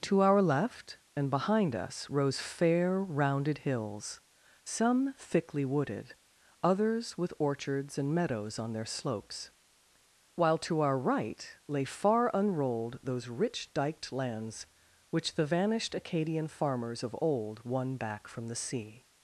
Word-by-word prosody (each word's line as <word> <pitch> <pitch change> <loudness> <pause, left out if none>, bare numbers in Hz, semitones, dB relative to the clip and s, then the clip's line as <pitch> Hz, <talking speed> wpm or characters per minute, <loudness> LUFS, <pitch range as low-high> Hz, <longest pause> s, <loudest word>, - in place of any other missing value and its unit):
To 195 -1 +4
our 195 +1 +8
left, 200 +6 +1 0.2
and 140 -1 0
behind 165 - +3
us, 130 +3 -6
rose 140 -1 +2
fair, 175 +2 +3
rounded 145 -4 +1
hills, 110 -8 -4 0.4
some 250 +4 +2
thickly 165 - -1
wooded, 135 -6 -2 0.5
others 220 +5 +2
with 175 +1 -2
orchards 140 -1 -1
and 145 +1 0
meadows 110 -12 -1
on 115 0 -5
their 110 0 -5
slopes; 110 - -5 0.8
while 160 -2 +4
to 160 0 0
our 140 -2 +4
right 130 - -1
lay 145 -2 0
far 225 - +3
unrolled 135 - 0
those 125 -1 -4
rich 190 - -3
diked 150 -2 -2
lands 110 -4 -5 0.4
which 165 0 -1
the 160 - +3
vanished 200 +8 +1
Acadian 160 -2 -2
farmers 125 -6 -2
of 125 - -5
old 115 -8 -1
won 130 +1 -2
back 110 -3 -6
from 115 -2 -9
the 115 - -7
sea. 120 -1 -5
145 Hz, 135 wpm, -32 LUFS, 125-175 Hz, 0.8 s, our